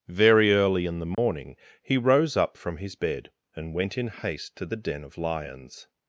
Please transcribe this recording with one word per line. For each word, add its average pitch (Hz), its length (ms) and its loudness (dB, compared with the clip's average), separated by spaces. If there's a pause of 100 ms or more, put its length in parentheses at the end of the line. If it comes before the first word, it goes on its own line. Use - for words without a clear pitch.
Very 107 460 6
early 98 320 4
in 85 140 -4
the 82 60 -4
morning 85 500 -2 (280)
he 135 140 -2
rose 131 380 2
up 90 220 0
from 85 200 -6
his 95 180 -8
bed 73 380 -4 (240)
and 80 180 -8
went 95 240 -2
in 120 100 -4
haste - 480 -8
to 92 100 -6
the 82 120 -6
den 73 260 -6
of 67 140 -14
lions. 76 720 -8 (180)